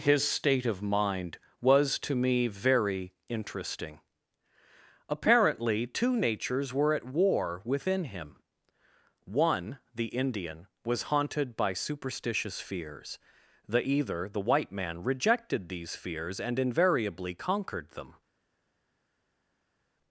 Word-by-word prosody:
His 145 0 +5
state 135 -3 +2
of 105 -5 -1
mind 100 -4 -1 0.2
was 135 +2 +5
to 140 - -2
me 125 -1 +3
very 100 -4 +1 0.2
interesting. 105 -8 -6 1.1
Apparently 115 0 +4
two 245 - +1
natures 125 - 0
were 150 +3 +3
at - - -4
war 130 - +1
within 165 - 0
him. 90 - -11 0.8
One 125 - +1 0.2
the 115 0 -2
Indian 100 -11 -3 0.2
was 120 +1 -1
haunted 145 -3 0
by 95 - +1
superstitious 120 -2 -3
fears; 80 -6 -8 0.5
the 120 +3 +2
either 135 -11 0
the 100 0 -4
white 125 +7 +2
man 85 -3 -5
rejected 135 - +1
these 85 -2 -6
fears 85 +2 -6
and 120 0 -3
invariably 115 - +2
conquered 185 - -3
them. - - -12
120 Hz, 110 wpm, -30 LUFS, 95-140 Hz, 1.1 s, His